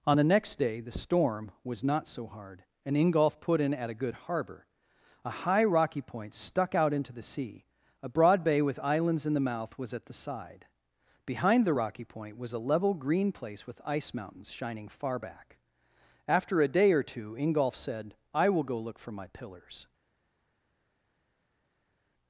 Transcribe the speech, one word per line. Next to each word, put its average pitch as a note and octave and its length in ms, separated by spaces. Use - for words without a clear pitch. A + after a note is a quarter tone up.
On D3 100
the D3 80
next F#3 340
day A#2 220
the A#2 180
storm A2 540
was B2 180
not C#3+ 240
so A#2+ 180
hard, G2+ 380
and C#3 100
Ingolf D#3 460
put E3+ 180
in C#3+ 140
at B2 160
a A#2 60
good A#2 200
harbor. C#3 540
A B2 60
high F#3+ 320
rocky D#3+ 400
point G#2+ 320
stuck - 400
out D#3 180
into C#3+ 180
the A#2+ 120
sea. G#2 420
A C3 60
broad E3+ 340
bay D3+ 180
with C#3 220
islands D#3 420
in D3+ 80
the D3 60
mouth A#2+ 400
was B2 160
at A#2 100
the - 80
side. F#2+ 540
Behind G3 400
the E3+ 80
rocky A#2 320
point G#2+ 320
was A#2+ 160
a A#2+ 80
level E3+ 340
green F3 380
place G#2 340
with - 200
ice D3 280
mountains - 380
shining A2 380
far C3 280
back. - 420
After F3 320
a C#3+ 80
day F#3 240
or D3 100
two A2 380
Ingolf D3 360
said: A2 400
"I F3 160
will E3+ 140
go B2+ 140
look A2+ 220
for A#2+ 120
my G2 160
pillars." - 600